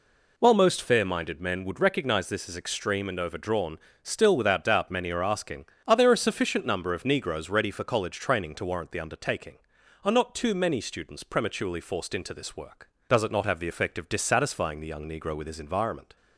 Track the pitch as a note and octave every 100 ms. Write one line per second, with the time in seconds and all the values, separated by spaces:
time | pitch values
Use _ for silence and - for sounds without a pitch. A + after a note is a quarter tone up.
0 | _ _ _ _ A#3 G#3+ F#3 - - A#2+
1 | F#2+ F2 E2 D#2+ F2+ F#2 F#2 F#2+ F#3+ F#3+
2 | C3+ G#2 - G2 - F2 - - G#2+ G2
3 | G2 F2+ F2 D#2+ A2 A2 E2 D#2 - _
4 | - - G#3+ D#3+ G2+ F#2 - G2+ - F#2
5 | F2+ F2 F#2+ G#2 - C#2 - _ - A3+
6 | B3 A#3 - - B3+ - B2 G2 F2+ F2
7 | B2+ C#3 F2 D#2+ E2 G#2+ G#2+ - - A#2
8 | F2 - - A#2+ E2 D#2 F2+ F2+ D#2 E2+
9 | D#2+ - - A2+ - - _ _ _ _
10 | G3 A#3+ - - A#3+ F#3 F3+ C3 - -
11 | D#2+ D2+ - C#3 G#2+ - G2 F2 - F2+
12 | - G2 E2 F#2 - - D2 - - _
13 | _ A#2+ G#2+ G#2 G2+ E2 E2+ - F#2+ -
14 | E2+ G#2 - A#2+ C#3+ - E2 D2+ D#2 D2+
15 | D#2 D#2+ D#2+ D2+ D#2 D#2 D2+ F#2 A2+ D2
16 | - _ _